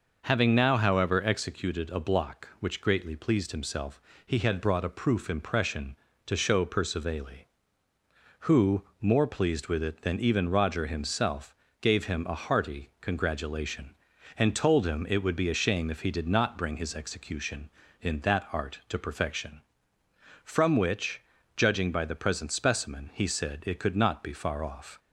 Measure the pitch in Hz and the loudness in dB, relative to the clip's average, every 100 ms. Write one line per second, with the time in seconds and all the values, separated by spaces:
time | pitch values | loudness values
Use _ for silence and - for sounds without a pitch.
0 | _ _ - 131 120 117 131 123 107 95 | _ _ -2 4 6 6 4 4 4 4
1 | 90 92 104 104 - - 92 85 78 87 | 4 2 2 -2 -4 -4 -4 -4 -4 -4
2 | 82 92 71 - - - 92 - - 98 | 0 0 0 -12 -20 -8 -6 -2 0 0
3 | 82 76 - 110 87 78 - 76 69 - | -2 -8 0 0 0 -8 -6 -6 -8 -12
4 | _ - - 127 113 95 104 90 87 - | _ -20 -4 0 0 0 0 0 -2 -2
5 | - 113 - 80 - 117 98 78 69 69 | 0 0 -2 -6 -2 0 0 -4 -8 -12
6 | _ _ - 95 - 101 87 - 82 85 | _ _ -6 -2 2 2 2 -2 -2 -4
7 | 80 78 67 67 - _ _ _ _ _ | -4 -6 -8 -16 -20 _ _ _ _ _
8 | _ _ _ _ - 151 98 98 - _ | _ _ _ _ 4 4 6 2 -4 _
9 | 101 123 147 - 90 80 - 82 80 - | 2 4 2 2 0 0 -2 -2 -2 -4
10 | 87 95 117 101 87 98 98 87 78 80 | -4 0 2 2 2 2 2 0 -4 -4
11 | 73 - 82 73 - _ _ _ 113 107 | -4 -2 -2 -2 -12 _ _ _ 2 2
12 | - 82 85 85 - 123 80 69 69 _ | 2 -4 -2 -6 0 0 0 -10 -14 _
13 | - 87 87 76 78 78 76 - 69 _ | -6 -2 -2 -2 -4 -4 -6 -8 -12 _
14 | _ _ - - 110 - 156 156 87 76 | _ _ -20 2 2 4 4 4 4 -2
15 | - 98 95 85 87 80 - 92 80 80 | 0 0 0 0 0 2 0 0 -2 -2
16 | 95 87 80 107 120 - 82 76 80 80 | -4 -2 0 2 0 -2 -6 -4 -6 -8
17 | - 82 - 76 - 71 73 _ - _ | -10 -14 -10 -8 -6 -10 -14 _ -20 _
18 | 87 76 98 98 - 80 69 - _ 85 | -4 -2 2 0 0 -6 -6 -14 _ -6
19 | 85 80 80 - - 76 _ _ _ _ | -6 -2 -4 -4 -10 -16 _ _ _ _
20 | _ _ - - - - 160 139 87 104 | _ _ -20 -20 -2 2 4 6 4 0
21 | - - _ _ _ - 110 107 90 85 | -4 -8 _ _ _ 2 4 4 0 0
22 | 80 78 101 90 78 - 131 113 - 71 | -2 -2 0 0 -4 0 0 0 -4 -10
23 | 71 - 98 - 76 71 - 87 104 92 | -12 -4 -2 -2 -4 -4 -6 -2 -2 2
24 | 110 85 - 71 82 76 78 69 - - | 2 0 -10 -6 -6 -4 -6 -8 -18 -20
25 | _ | _